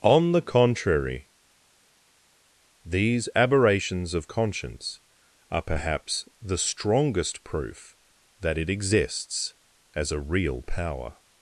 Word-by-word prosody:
On 170 +2 +7
the 175 0 +5
contrary, 115 - +2 1.6
these 110 +7 +1
aberrations 100 -8 +4
of 85 -3 -3
conscience 105 - -4 0.5
are - - 0
perhaps 80 -1 -3
the - - -3
strongest 110 - +1
proof - - -8 0.5
that 80 0 -1
it 80 - -2
exists 100 0 0 0.4
as 75 -1 -2
a 75 - -2
real 75 -4 -2
power. 70 -8 -7
90 Hz, 100 wpm, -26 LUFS, 80-115 Hz, 1.6 s, On